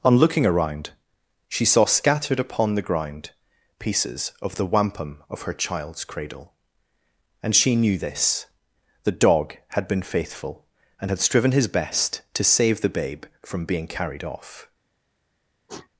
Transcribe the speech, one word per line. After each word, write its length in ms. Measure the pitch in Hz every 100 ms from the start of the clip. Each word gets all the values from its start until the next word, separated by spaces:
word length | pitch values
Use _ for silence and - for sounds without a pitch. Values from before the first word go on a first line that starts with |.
On 140 | 127 123
looking 300 | 160 160 113
around, 440 | 87 80 76 76 - _ _ _ _ _
she 180 | -
saw 200 | 117 117
scattered 540 | 107 - 143 147 - 135
upon 340 | - - 110
the 80 | 104
ground 500 | 92 85 76 73 - _ _ _ _ _
pieces 540 | 113 101 - 62 - _
of 140 | 98
the 100 | -
wampum 560 | 95 104 104 - 76 73 _
of 140 | -
her 100 | -
child's 520 | 85 - 87 76 85
cradle, 480 | - - 76 67 - _ _ _ _ _ _ _ _ _
and 120 | 104
she 200 | 107 135
knew 240 | 117 110 92
this 480 | 80 - - - - _ _ _ _ _
the 80 | -
dog 440 | 90 107 80 73 - _
had 180 | - 95
been 140 | 95
faithful 640 | - - - - 71 76 _ _ _ _
and 120 | 101
had 100 | 95
striven 320 | - 120 127
his 160 | 135 113
best 540 | 92 78 - - - _
to 100 | -
save 360 | 104 - 117 110
the 80 | 98
babe 360 | 92 69 73 - _
from 220 | - 92
being 240 | 82 87 82
carried 340 | - 82 71
off. 460 | 85 - - - - _ _ _ _ _ _ _ _ _ _ - -